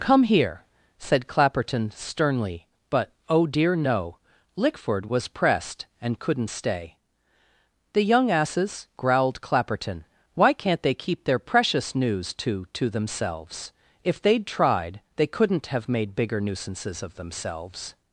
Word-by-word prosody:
"Come 270 0 +7
here," 225 -4 +3 0.3
said 130 +4 +1
Clapperton, 130 -6 +2
sternly. 105 - -2 0.2
But, - - 0 0.2
oh 160 +1 +5
dear 160 +4 +2
no; 120 - -1 0.4
Lickford 100 0 -1
was 125 +1 -1
pressed, - - 0 0.2
and 120 -1 -3
couldn't 120 -4 -2
stay. 85 -5 -5 0.9
"The 210 0 +3
young 240 +2 +5
asses!" 175 +5 0
growled 130 0 +2
Clapperton. 85 -5 -2 0.3
"Why 265 - +7
can't 185 - -1
they 135 -4 +2
keep 175 -2 -5
their 130 -4 +2
precious 185 - +2
news 105 -8 -1
to 95 -6 -4
to 125 - 0
themselves? 105 -8 -5 0.3
If 175 +1 -1
they'd 210 0 +4
tried, 100 - +1 0.2
they 155 -1 +3
couldn't 195 - +1
have 125 -4 -4
made 110 -5 -1
bigger 110 -2 -1
nuisances 95 -2 -6
of 90 -3 -11
themselves. 90 -1 -9
125 Hz, 135 wpm, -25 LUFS, 100-160 Hz, 0.9 s, Come